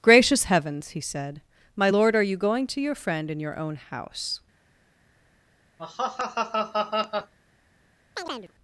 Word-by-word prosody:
"Gracious 240 Hz, +3 st, +10 dB
heavens!" 155 Hz, -5 st, 0 dB
he 160 Hz, -, -9 dB
said, 145 Hz, +1 st, -7 dB, 0.3 s
"my 195 Hz, -1 st, +4 dB
lord, 215 Hz, +3 st, +5 dB
are 215 Hz, -, +6 dB
you 195 Hz, -1 st, -1 dB
going 220 Hz, +7 st, +1 dB
to 280 Hz, +3 st, -4 dB
your 290 Hz, +1 st, -1 dB
friend 160 Hz, -, -4 dB
in 155 Hz, -, -6 dB
your 150 Hz, -1 st, -7 dB
own 155 Hz, -1 st, -6 dB
house? -, -, -7 dB
190 Hz, 110 wpm, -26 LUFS, 155-225 Hz, 0.3 s, Gracious